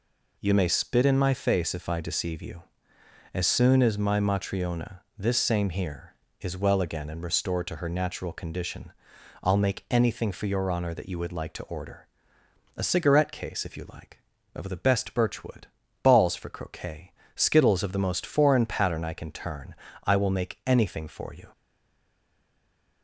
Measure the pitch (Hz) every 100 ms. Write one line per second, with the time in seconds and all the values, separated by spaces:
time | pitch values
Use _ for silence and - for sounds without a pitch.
0 | _ _ _ _ 101 101 90 - - 123
1 | 135 135 135 131 - 95 82 87 - 85
2 | 82 - 87 80 82 85 - _ _ _
3 | _ - - 98 - - 123 131 123 104
4 | 101 104 101 98 - 95 87 85 - 92
5 | _ - 101 123 - 110 101 87 87 69
6 | - _ _ _ 92 90 98 98 85 78
7 | 76 80 85 - 98 90 87 80 85 87
8 | 90 - 90 - 82 85 85 - 82 -
9 | _ - - - 92 101 98 - _ 120
10 | 120 - 110 - 101 98 95 87 87 82
11 | - 87 87 87 78 - - 80 76 -
12 | _ _ _ _ _ _ _ - - 175
13 | 151 143 - - 76 - - - 76 80
14 | - - _ _ _ - 90 90 135 123
15 | - - 110 - - - - _ _ _
16 | 131 123 87 - 87 - 85 - 87 76
17 | 85 _ _ - - 147 131 92 95 98
18 | 95 90 - - 147 131 113 - 95 82
19 | 82 82 82 - 87 73 67 - - -
20 | - 101 101 95 90 - - 127 107 80
21 | 78 - - 76 - _ _ _ _ _
22 | _ _ _ _ _ _ _ _ _ _